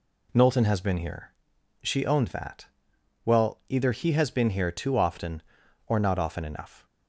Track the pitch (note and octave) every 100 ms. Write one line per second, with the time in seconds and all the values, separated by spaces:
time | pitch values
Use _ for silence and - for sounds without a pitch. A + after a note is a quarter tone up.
0 | _ _ _ A#2+ B2+ B2+ G#2+ G2 G2 F2+
1 | E2 E2+ - _ _ _ _ _ - C3+
2 | - D3 G#2+ - - - - _ _ _
3 | _ _ - A#2 A2 - _ C3+ B2+ A#2
4 | E3 D3+ D3+ B2+ A#2 G2 F2 - C3+ B2+
5 | F2 - E2+ D#2+ _ _ _ _ _ A2
6 | G#2 F2 D#2+ - D#2 D2+ - - _ _